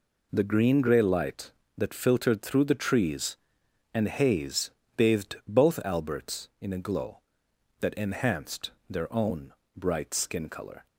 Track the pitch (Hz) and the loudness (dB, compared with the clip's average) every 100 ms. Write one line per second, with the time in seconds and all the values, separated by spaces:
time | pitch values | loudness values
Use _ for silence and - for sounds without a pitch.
0 | _ _ _ 107 101 107 120 139 120 120 | _ _ _ -2 2 4 4 4 6 6
1 | 101 90 73 - - _ _ - 104 - | 6 2 -2 -8 -18 _ _ -6 -6 0
2 | 127 123 - 107 - 135 143 135 - 127 | 2 2 2 0 0 0 2 0 2 2
3 | 85 69 - - _ _ _ _ _ 113 | 2 -2 -8 -8 _ _ _ _ _ -2
4 | 104 - 139 92 69 - - _ _ - | -2 2 2 2 -2 -6 -8 _ _ 2
5 | 113 107 - - - 107 156 - 95 85 | 4 4 -2 -14 0 4 4 2 -4 -4
6 | 78 73 - - - _ 101 92 90 87 | -4 -8 -8 -12 -12 _ -8 -6 -4 -4
7 | 64 - _ _ _ _ _ _ 92 - | -4 -12 _ _ _ _ _ _ -4 -2
8 | 104 95 127 85 67 - - _ _ 95 | -6 -2 -2 -2 -6 -12 -12 _ _ -8
9 | 82 117 101 78 67 _ _ - 90 80 | -4 -2 -2 -4 -10 _ _ -6 -2 -2
10 | 76 - - 90 78 - 50 - _ | -4 -6 -4 -6 -8 -10 -14 -16 _